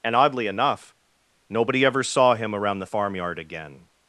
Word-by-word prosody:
And 115 +1 -1
oddly 125 -5 +3
enough, 100 -1 -2 0.5
nobody 130 +4 +2
ever 135 0 +2
saw 125 +1 +4
him 110 -2 -5
around 100 -1 -2
the 95 - -8
farmyard 95 -4 -5
again. 80 -4 -14
105 Hz, 160 wpm, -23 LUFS, 95-125 Hz, 0.5 s, saw